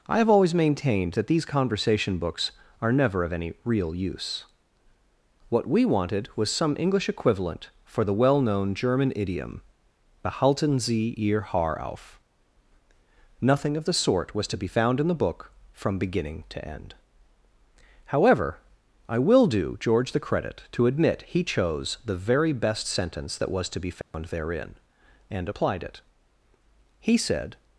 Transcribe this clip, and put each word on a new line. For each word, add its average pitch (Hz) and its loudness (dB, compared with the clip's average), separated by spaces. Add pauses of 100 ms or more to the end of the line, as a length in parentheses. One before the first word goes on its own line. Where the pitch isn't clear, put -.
I 165 0
have 220 4
always 196 6
maintained 139 2
that 110 -2
these 160 2
conversation 107 0
books 85 -4 (280)
are 117 2
never 117 2
of 85 -2
any 85 -4 (100)
real 95 0
use. - -6 (1040)
What 113 0
we 202 2
wanted 101 0
was 107 -2
some 151 -2
English 190 0
equivalent 92 -2 (140)
for - -2
the 98 0
well 131 4
known 98 0
German 127 0
idiom: 82 -4 (640)
"Behalten 139 2
Sie 113 0
Ihr 104 0
Haar 82 -2
auf." - -12 (1200)
Nothing 143 2
of 156 -4
the 180 0
sort 92 0
was 104 -2
to 104 -6
be 92 -6
found 120 2
in 160 2
the 160 0
book - -4 (220)
from 98 -4
beginning 87 -4
to - -10
end. 80 -14 (1120)
However, 139 2 (460)
I 117 -2
will 220 6
do 90 0
George 120 2
the - -4
credit - -4 (100)
to 120 2
admit 135 2
he 175 -2
chose 80 -2
the 101 -2
very 131 0
best 110 -2
sentence 82 -6
that - -2
was 90 -4
to 95 -8
be 87 -4
found - -10
therein 80 -6 (540)
and 92 -6
applied 104 -4
it. - -16 (1000)
He 117 2
said - -4 (240)